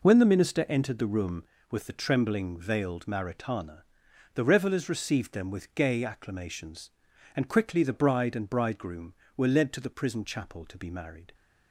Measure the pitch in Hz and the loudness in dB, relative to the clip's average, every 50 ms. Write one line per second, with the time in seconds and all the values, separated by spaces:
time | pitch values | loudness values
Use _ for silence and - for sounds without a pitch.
0 | - 185 226 240 240 208 190 180 175 - - 170 - - 147 139 135 - 123 110 | 8 10 10 10 10 8 8 6 4 4 2 -2 -2 2 0 0 2 0 0 -2
1 | 120 107 101 110 98 90 87 82 - _ _ _ _ _ - 107 - - - - | 0 0 2 0 0 0 -4 -6 -8 _ _ _ _ _ -6 -6 -6 -8 -10 -8
2 | - - 139 127 120 110 104 101 95 90 87 85 85 101 110 107 98 90 87 87 | 0 2 2 2 2 2 0 -2 -4 -6 -8 -8 -4 -2 -2 -2 -2 -4 -6 -8
3 | - - 104 98 92 87 85 - - - 127 107 87 76 76 78 _ _ _ _ | -8 -6 -4 -4 -4 -6 -8 -10 -6 -6 -4 -4 -6 -10 -14 -20 _ _ _ _
4 | _ _ _ - - _ _ - 120 127 185 208 185 196 190 180 147 - 165 - | _ _ _ -20 -20 _ _ 0 4 4 4 4 4 2 -2 -2 -2 -4 -6 -6
5 | - - 151 135 107 - - 104 92 95 101 95 - _ _ - 147 135 123 117 | -2 0 0 0 0 -2 -6 -8 -6 -6 -8 -8 -10 _ _ -2 0 0 0 -2
6 | 123 113 101 _ - - 95 90 87 85 - - - 80 82 - - - _ _ | -4 -6 -10 _ -12 -12 -10 -10 -10 -10 -12 -12 -12 -14 -16 -16 -18 -20 _ _
7 | _ _ _ _ - - _ - 127 - - 226 220 - - 170 156 131 110 - | _ _ _ _ -20 -10 _ -6 -6 2 0 0 0 2 0 0 0 0 2 2
8 | 147 139 131 123 123 120 120 117 107 98 - 123 117 113 110 - - 92 87 85 | 2 2 4 2 0 -2 -2 -6 -6 -2 -2 0 0 0 -2 -6 -8 -10 -10 -10
9 | 85 82 - _ _ _ _ - 131 127 131 151 156 143 - 139 127 123 _ - | -12 -14 -18 _ _ _ _ 0 0 4 4 4 2 2 -2 -8 -10 -10 _ -4
10 | 143 131 107 110 104 - - 117 98 - - 85 80 - - 92 92 85 87 90 | -6 -4 -4 -4 -8 -6 -8 -10 -10 -10 -14 -14 -14 -14 -14 -12 -10 -8 -8 -10
11 | 82 82 80 80 85 - _ _ _ _ _ _ _ _ | -10 -12 -16 -18 -20 -20 _ _ _ _ _ _ _ _